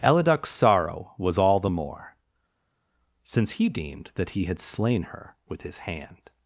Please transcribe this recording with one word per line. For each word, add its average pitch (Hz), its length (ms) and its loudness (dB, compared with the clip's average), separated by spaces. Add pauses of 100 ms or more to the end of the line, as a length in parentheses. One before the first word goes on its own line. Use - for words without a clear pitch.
Eliduc's 160 460 4
sorrow 85 680 2
was 90 180 2
all 98 220 6
the 95 100 0
more, 80 480 -6 (1080)
since - 300 0
he 226 140 0
deemed 76 480 -8
that - 160 -4
he 95 160 -2
had 90 140 -4
slain 107 440 -2
her - 320 -16 (120)
with - 140 -10
his - 180 -12
hand. 80 520 -12 (140)